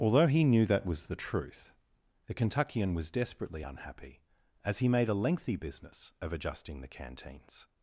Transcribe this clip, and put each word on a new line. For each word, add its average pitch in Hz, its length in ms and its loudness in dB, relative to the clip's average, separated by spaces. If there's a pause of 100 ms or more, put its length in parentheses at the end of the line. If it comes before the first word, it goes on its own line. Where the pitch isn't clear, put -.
Although 120 240 6
he 156 180 4
knew 117 220 8
that 101 180 4
was 82 220 -4
the 92 100 -4
truth, - 580 -6 (520)
the - 80 -10
Kentuckian 110 640 0
was 80 160 -4
desperately 90 500 -6
unhappy 69 640 -14 (420)
as 101 160 -2
he 127 80 2
made 123 220 4
a 107 40 2
lengthy 113 440 0
business - 640 -12
of 82 100 -6
adjusting 76 500 -6
the 65 60 -12
canteens. - 800 -16 (160)